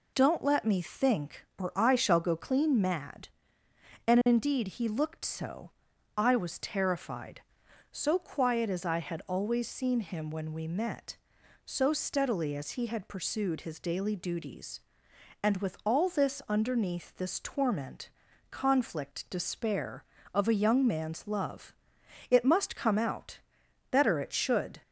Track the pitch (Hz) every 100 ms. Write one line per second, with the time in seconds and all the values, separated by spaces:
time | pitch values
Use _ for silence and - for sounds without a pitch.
0 | _ - 269 330 277 294 220 185 - -
1 | 269 180 147 - - - - - 233 247
2 | - 170 165 165 - 262 311 247 185 160
3 | 139 - - _ _ _ _ _ - -
4 | - 240 247 233 285 277 190 - 233 214
5 | 302 - - - 120 65 - _ _ _
6 | _ - 226 247 175 - - 202 190 180
7 | - 123 113 - _ _ _ - _ -
8 | 285 359 - - 247 233 226 180 180 165
9 | - 165 - 185 208 240 233 - 254 247
10 | 190 165 156 156 156 156 160 175 226 143
11 | - - _ _ - - - - 262 311
12 | - 277 269 190 151 143 - - 233 220
13 | - 190 - 214 196 160 170 156 175 180
14 | 202 202 180 170 151 - - - _ _
15 | _ - - - 208 185 190 - 208 254
16 | 359 302 277 - - 208 220 247 185 175
17 | - - 185 - - - 269 180 131 127
18 | - _ _ _ _ - 269 262 - 160
19 | 139 - - 175 - - 220 196 110 123
20 | _ - - - 202 214 208 254 254 156
21 | 160 160 - 208 147 98 - _ _ _
22 | _ - - 247 247 359 - - 233 202
23 | 226 120 - - _ _ _ _ _ 262
24 | 269 156 - - - 226 127 - _